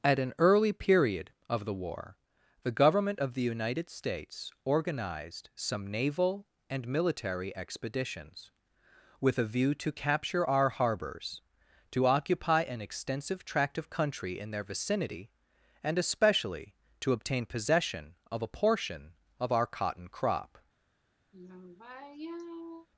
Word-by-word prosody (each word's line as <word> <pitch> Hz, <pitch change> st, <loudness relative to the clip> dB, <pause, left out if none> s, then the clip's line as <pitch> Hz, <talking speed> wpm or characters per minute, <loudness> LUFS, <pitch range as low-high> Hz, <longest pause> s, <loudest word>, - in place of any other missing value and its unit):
At 140 Hz, -1 st, +6 dB
an 130 Hz, -2 st, -1 dB
early 205 Hz, +5 st, +7 dB
period 180 Hz, -, +4 dB, 0.2 s
of 115 Hz, -3 st, -2 dB
the 105 Hz, -3 st, -3 dB
war 90 Hz, -3 st, -9 dB, 0.5 s
the 125 Hz, -, -1 dB
Government 200 Hz, -, +5 dB
of 135 Hz, -3 st, -2 dB
the 130 Hz, -, -1 dB
United 120 Hz, +7 st, -2 dB
States -, -, -7 dB
organized 140 Hz, -, -2 dB
some 100 Hz, -1 st, -4 dB
naval 180 Hz, -, 0 dB, 0.2 s
and 135 Hz, -3 st, -4 dB
military 115 Hz, -, -1 dB
expeditions, 115 Hz, +7 st, -7 dB, 0.7 s
with 130 Hz, -2 st, +3 dB
a 120 Hz, -, +3 dB
view 125 Hz, +6 st, +1 dB
to 155 Hz, +1 st, -3 dB
capture 145 Hz, +4 st, +1 dB
our 135 Hz, -1 st, +4 dB
harbors, 120 Hz, -4 st, -2 dB, 0.5 s
to 130 Hz, 0 st, +3 dB
occupy 160 Hz, +4 st, +4 dB
an 125 Hz, -7 st, -7 dB
extensive 140 Hz, -, -5 dB
tract 140 Hz, -1 st, 0 dB
of 160 Hz, 0 st, -5 dB
country 140 Hz, -, -3 dB
in 105 Hz, +1 st, -9 dB
their 105 Hz, -1 st, -4 dB
vicinity, 105 Hz, -, -3 dB, 0.5 s
and 155 Hz, +4 st, +1 dB
especially 170 Hz, -, +3 dB, 0.2 s
to 135 Hz, -, +2 dB
obtain 125 Hz, +1 st, -2 dB
possession 110 Hz, -, 0 dB, 0.2 s
of 115 Hz, 0 st, -4 dB
a 115 Hz, -, -5 dB
portion 90 Hz, -, 0 dB, 0.3 s
of 125 Hz, 0 st, -2 dB
our 120 Hz, 0 st, +4 dB
cotton 90 Hz, -3 st, -4 dB
crop. -, -, -3 dB
130 Hz, 125 wpm, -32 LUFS, 110-160 Hz, 0.7 s, early